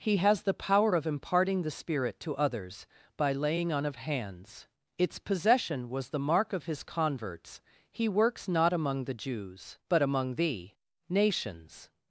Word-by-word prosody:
He 210 Hz, -3 st, +2 dB
has 205 Hz, +2 st, +4 dB
the 195 Hz, -2 st, 0 dB
power 200 Hz, 0 st, +4 dB
of 165 Hz, -2 st, +1 dB
imparting 180 Hz, +5 st, +1 dB
the 155 Hz, -, -2 dB
Spirit 135 Hz, -, -3 dB
to 150 Hz, -3 st, -4 dB
others 115 Hz, -10 st, -3 dB, 0.3 s
by 145 Hz, -2 st, +2 dB
laying 155 Hz, +5 st, 0 dB
on 145 Hz, -1 st, 0 dB
of 145 Hz, -4 st, -3 dB
hands. 105 Hz, -, -6 dB, 0.3 s
Its 180 Hz, 0 st, 0 dB
possession 180 Hz, -, +2 dB
was 135 Hz, -1 st, -4 dB
the 150 Hz, -, -2 dB
mark 165 Hz, +10 st, +2 dB
of 180 Hz, -5 st, -3 dB
his 155 Hz, -4 st, -4 dB
converts. 130 Hz, -, -4 dB, 0.3 s
He 225 Hz, -1 st, -1 dB
works 220 Hz, +4 st, +2 dB
not 170 Hz, -1 st, +4 dB
among 140 Hz, -6 st, -1 dB
the 130 Hz, -, -4 dB
Jews, 105 Hz, -6 st, -8 dB
but 170 Hz, -4 st, +5 dB
among 135 Hz, -3 st, 0 dB
the 120 Hz, -, -1 dB, 0.4 s
''nations. 170 Hz, -, -1 dB
150 Hz, 165 wpm, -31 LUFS, 130-180 Hz, 0.4 s, but